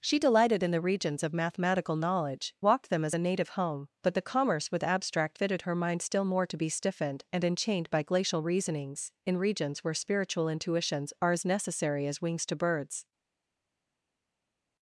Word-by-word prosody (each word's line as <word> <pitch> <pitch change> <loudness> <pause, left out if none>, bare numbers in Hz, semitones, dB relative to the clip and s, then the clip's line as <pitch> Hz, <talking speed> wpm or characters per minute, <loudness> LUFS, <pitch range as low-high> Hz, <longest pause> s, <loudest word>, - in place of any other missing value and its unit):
She 295 - +4
delighted 230 - +6
in 175 - +2
the 165 -1 +1
regions 180 -5 0
of 165 - -1
mathematical 175 +1 0
knowledge, 160 -4 -1
walked 215 +6 +4
them 170 -4 +1
as 155 +2 0
a 170 +1 0
native 180 0 -1
home; 150 -6 -2 0.2
but 180 -1 +3
the 190 - +1
commerce 210 - +1
with 175 - -1
abstract 165 -2 0
fitted 195 -4 0
her 175 -1 -2
mind 175 0 -1
still 195 -1 0
more 185 -1 +1
to - - -7
be 160 - -1
stiffened 155 -5 -2
and 180 -1 -1
enchained 175 -1 0
by 155 -1 +3
glacial 185 +1 +1
reasonings, 160 -5 -2 0.2
in 180 0 +2
regions 180 -7 -1
where 160 -1 -1
spiritual 185 -3 0
intuitions 160 -2 -1
are 175 - +4
as 175 0 0
necessary 170 -7 0
as 145 +1 -4
wings 165 -2 -2
to 170 - -2
birds. 165 -3 -2
175 Hz, 175 wpm, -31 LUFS, 160-185 Hz, 0.2 s, delighted